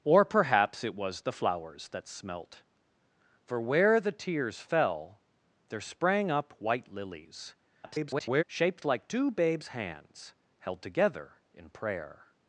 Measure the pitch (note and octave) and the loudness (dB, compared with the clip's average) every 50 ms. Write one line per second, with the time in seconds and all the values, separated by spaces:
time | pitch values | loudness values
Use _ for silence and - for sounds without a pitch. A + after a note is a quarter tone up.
0 | _ D3 D#3 G3 G3 - - A3 F3+ C3 B2 G2+ G#2 G#2 - - - A2+ F#2 G#2 | _ 8 8 8 8 6 4 2 4 6 6 6 6 4 0 -6 -6 -6 -4 -4
1 | G2 F#2+ F2+ - _ C3 A#2+ - A#2 G2+ F2+ E2+ D#2+ D#2+ D2 D2 - - - F#2 | -6 -6 -6 -4 _ -8 -4 0 0 0 0 0 -6 -12 -14 -16 -14 -10 -10 -10
2 | - - - - - F#2+ F2 F2 - _ - - _ _ _ _ _ _ _ _ | -10 -12 -16 -12 -10 -10 -10 -10 -10 _ -20 -20 _ _ _ _ _ _ _ _
3 | _ _ _ _ _ _ _ _ _ - B2 A#2+ A#2 A#2 C#3 D#3+ F#3+ G#3+ A3+ A3+ | _ _ _ _ _ _ _ _ _ -6 -4 -4 -2 2 4 4 6 6 4 4
4 | F3 G#3 - - - F#3 E3+ D3 C3 A2 G2+ - - - E3 D#3+ C#3+ G2 E2+ D2+ | 2 -2 -6 -4 -6 -4 -2 -2 -2 -4 -6 -10 -6 0 2 2 2 2 0 -4
5 | D#2 F2+ G#2 _ _ _ _ _ _ _ _ _ _ _ A2+ G#2+ - - - _ | -8 -14 -18 _ _ _ _ _ _ _ _ _ _ _ -10 -10 -10 -12 -6 _
6 | E3 F3+ G3 G#3 G#3 F#3 D3 D3 C#3+ _ - _ G2+ A2 A#2+ B2+ - - F#2+ G2+ | 2 2 4 2 2 2 0 0 -2 _ -16 _ 0 0 0 0 -2 -10 -10 -10
7 | G2+ F#2+ F2+ D#2 D#2+ - - - - - - _ _ _ _ _ - - - D#3 | -8 -8 -10 -12 -14 -18 -16 -16 -16 -16 -18 _ _ _ _ _ -20 -8 -6 -6
8 | D#3 C#3+ - D3 - - B2+ D3 E3+ _ - - E3 E3+ E3 - - D3 B2+ A#2 | -6 -4 -4 -6 -2 0 0 0 0 _ 0 0 0 0 0 -2 -2 -2 -2 -2
9 | _ - - A#3+ C#4 C#4+ G#3+ - E3+ E3 E3 D#3+ - - - B2 G#2 F2+ D#2+ D2 | _ -6 -2 0 0 0 2 2 2 2 0 -2 -6 -10 -8 -8 -8 -8 -8 -12
10 | - _ _ - - - _ _ _ _ _ _ - F#2 F#2 F2+ - G2+ F2 E3 | -16 _ _ -20 -20 -20 _ _ _ _ _ _ -10 -10 -10 -8 -10 -6 0 2
11 | G3 G#3 C#3 D#2 C#2+ C#2 - _ _ _ _ - E2+ D#2+ _ - A#2 G#2+ G2 F2 | 2 2 0 -6 -14 -14 -20 _ _ _ _ -20 -20 -20 _ -6 -4 -4 -4 -4
12 | D2+ C#2+ C#2+ - - _ _ _ _ | -6 -10 -16 -20 -20 _ _ _ _